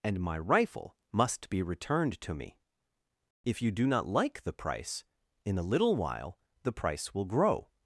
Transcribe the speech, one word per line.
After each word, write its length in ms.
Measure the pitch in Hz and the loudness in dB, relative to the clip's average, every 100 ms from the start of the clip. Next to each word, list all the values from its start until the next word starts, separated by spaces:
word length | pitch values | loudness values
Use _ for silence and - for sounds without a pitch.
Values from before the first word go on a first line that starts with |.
And 160 | - 196 | 0 0
my 180 | 87 80 | 0 -2
rifle 580 | 82 185 233 - - _ _ | 2 2 2 -4 -12 _ _
must 380 | 104 123 - - | 2 2 2 -2
be 140 | 95 | 0
returned 580 | 87 85 - 151 151 90 | 0 -4 0 2 2 -2
to 120 | - | -6
me. 260 | 76 62 _ _ _ _ _ _ _ _ _ | -6 -8 _ _ _ _ _ _ _ _ _
If 180 | 123 110 | -4 0
you 100 | 117 | 0
do 160 | 101 131 | 2 2
not 200 | 131 76 | 2 2
like 360 | 113 277 - | 0 0 -4
the 100 | - | -10
price, 500 | - 156 58 - - - _ _ _ | -6 -6 -4 -6 -12 -14 _ _ _
in 120 | 104 95 | -4 -2
a 60 | |
little 320 | 87 160 233 | 0 2 2
while 420 | 156 78 57 67 - _ _ | 2 -2 -4 -8 -14 _ _
the 80 | - | -8
price 420 | - 82 73 - | -2 -4 -4 -6
will 120 | 95 | -6
grow." 460 | 95 117 208 - - _ | -2 2 2 0 -6 _